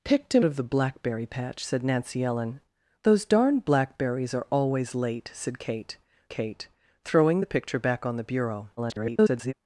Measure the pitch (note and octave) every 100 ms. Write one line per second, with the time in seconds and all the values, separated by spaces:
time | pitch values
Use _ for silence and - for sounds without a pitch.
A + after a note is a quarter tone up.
0 | - C#4 - B3 E3+ C#3 A#2+ C3+ C3+ -
1 | B2 A2+ A#2 C3 B2+ - - B2+ C3 B2+
2 | - B2+ B2+ A#2+ A#2 C3 _ _ _ _
3 | A3 G#3 - G#3+ C4 C#4+ - C#3 C3+ -
4 | C3 B2 B2 B2+ - C#3 C3+ C3+ B2 B2+
5 | A#2+ A#2 - - - B2 - A2+ - -
6 | _ _ _ - A2 - - _ _ _
7 | - E3+ D#3 F3 F#3+ C3+ - B2+ B2+ B2
8 | B2+ A#2 A2+ B2+ A#2+ G#2 G#2+ - A#2 G#2+
9 | A2+ A#2+ G#3+ B2 B2+ -